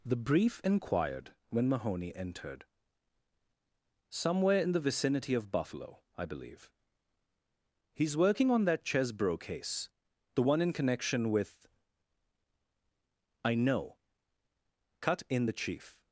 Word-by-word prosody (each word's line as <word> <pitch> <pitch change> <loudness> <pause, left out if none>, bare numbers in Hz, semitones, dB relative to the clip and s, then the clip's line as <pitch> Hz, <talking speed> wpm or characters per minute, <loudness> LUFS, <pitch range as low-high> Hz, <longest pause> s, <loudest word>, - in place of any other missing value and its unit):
the 125 +1 0
brief 150 - +2
inquired 190 - -1
when 120 +3 +1
Mahoney 105 -9 -2
entered. 90 -2 -10 1.4
"Somewhere 190 +3 +3
in 180 - +1
the 175 - +2
vicinity 140 -2 0
of 110 -5 -2
Buffalo, - - -6 0.2
I - - -5
believe. - - -13 1.2
He's 150 0 -1
working 210 +10 +5
on 235 -4 +4
that 165 -3 +2
Chesbro 120 - 0
case, - - -5 0.5
the 125 - +4
one 145 +6 +4
in 175 0 +2
connection 125 -5 0
with" 105 -2 -2 1.8
"I 115 +1 +2
know," 130 +3 0 1.0
cut - - 0
in 125 -3 +1
the 110 - -1
chief. - - -7
135 Hz, 115 wpm, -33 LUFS, 115-170 Hz, 1.8 s, working